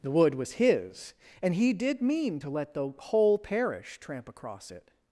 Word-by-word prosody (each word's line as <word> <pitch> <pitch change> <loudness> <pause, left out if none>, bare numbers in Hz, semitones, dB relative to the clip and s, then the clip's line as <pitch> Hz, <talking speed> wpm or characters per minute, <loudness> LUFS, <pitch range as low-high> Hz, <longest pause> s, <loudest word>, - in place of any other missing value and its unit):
The 135 - -6
wood 155 -2 +5
was 130 -1 -6
his, 245 +1 +1 0.3
and 185 -2 0
he 240 +6 +3
did 255 +5 -3
mean 265 - -1
to 140 - -10
let 150 0 -6
the 135 -2 -5
whole 210 -1 +3
parish 220 +4 -4
tramp - - -12
across - - -14
it. - - -20
205 Hz, 190 wpm, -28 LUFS, 150-245 Hz, 0.3 s, wood